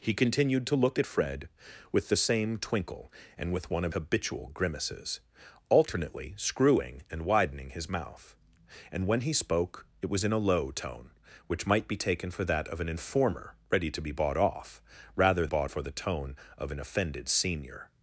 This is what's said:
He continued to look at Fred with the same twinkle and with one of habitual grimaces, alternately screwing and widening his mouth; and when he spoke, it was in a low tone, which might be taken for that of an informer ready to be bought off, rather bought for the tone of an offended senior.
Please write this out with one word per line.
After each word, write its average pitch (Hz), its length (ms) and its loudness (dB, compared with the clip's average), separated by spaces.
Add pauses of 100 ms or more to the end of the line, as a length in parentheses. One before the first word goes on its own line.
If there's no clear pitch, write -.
He 110 140 0
continued 131 500 2
to 147 100 2
look 127 220 4
at - 80 2
Fred 69 420 -2 (440)
with - 180 2
the 104 60 6
same 113 420 2
twinkle - 540 -4 (260)
and 87 160 -2
with - 160 -2
one 87 160 0
of 82 60 0
habitual - 640 -2
grimaces, - 680 -4 (480)
alternately 80 720 4
screwing 67 720 2
and 80 160 -6
widening 76 420 2
his 76 220 -10
mouth; 85 440 -8 (560)
and 92 160 -2
when 113 140 4
he 147 140 -2
spoke, - 520 0 (140)
it 92 80 -4
was 98 160 0
in 107 80 2
a 110 60 2
low 87 340 2
tone, 62 380 -10 (380)
which - 180 -2
might 104 200 4
be 101 120 -4
taken 92 320 -2
for 92 160 -4
that 78 220 0
of 82 120 -8
an 85 80 -2
informer 101 680 -2 (140)
ready 90 200 2
to - 100 -8
be 76 120 -6
bought 71 260 0
off, - 440 0 (340)
rather 90 300 4
bought 73 260 0
for 69 160 -4
the 82 100 -6
tone 69 460 -4 (220)
of 69 120 -4
an 71 80 -6
offended 71 480 -4
senior. 76 640 -4 (140)